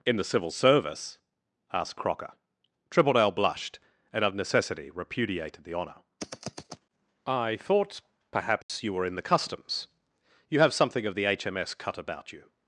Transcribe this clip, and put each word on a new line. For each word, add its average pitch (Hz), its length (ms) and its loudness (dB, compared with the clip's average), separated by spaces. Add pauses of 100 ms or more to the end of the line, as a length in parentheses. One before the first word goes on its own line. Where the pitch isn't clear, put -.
"In 120 120 2
the 98 80 0
Civil 87 260 0
Service?" 110 680 2 (520)
asked - 280 -4
Crocker. - 360 -4 (560)
Tribbledale 120 460 4
blushed, 95 440 -2 (340)
and 110 100 0
of 101 100 2
necessity 90 580 -2
repudiated 87 760 -6
the 85 100 -8
honour. 87 220 -6 (1300)
"I 120 300 -2
thought, 202 440 0 (300)
perhaps, - 520 -2
you 104 100 -2
were 92 120 0
in 90 120 -2
the 87 120 -8
Customs. - 600 -2 (600)
You 151 120 2
have 156 120 6
something 123 320 0
of 98 120 -2
the 98 80 0
H 101 220 0
M 95 100 -4
S 90 180 -4
cut - 240 -8
about 78 320 -10
you." - 180 -20 (180)